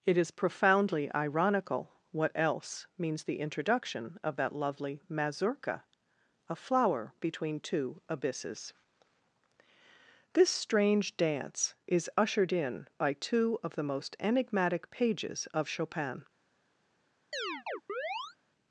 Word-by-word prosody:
It 185 -2 +5
is 170 -2 +4
profoundly 190 -4 +4
ironical 155 0 +1 0.2
what 155 -1 +1
else 155 -1 -1
means 160 -3 -3
the - - -3
introduction 150 - -1
of 155 -2 -2
that 135 -3 0
lovely 140 0 -4
mazurka, 165 - -2 0.7
"a - - -3
flower 255 -7 +2
between 160 -2 -3
two 130 -4 -3
abysses"? 135 -5 -4 1.6
This 360 +2 +8
strange 210 - +3
dance 155 -5 +1
is 175 -2 +2
ushered 210 -3 +4
in 155 -9 -1
by 145 -4 +2
two 230 +9 +1
of 165 - -5
the 155 - -2
most 140 0 -4
enigmatic 200 -7 +1
pages 235 -4 -1
of 155 -1 0
Chopin. 165 -2 -4
165 Hz, 105 wpm, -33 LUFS, 150-205 Hz, 1.6 s, This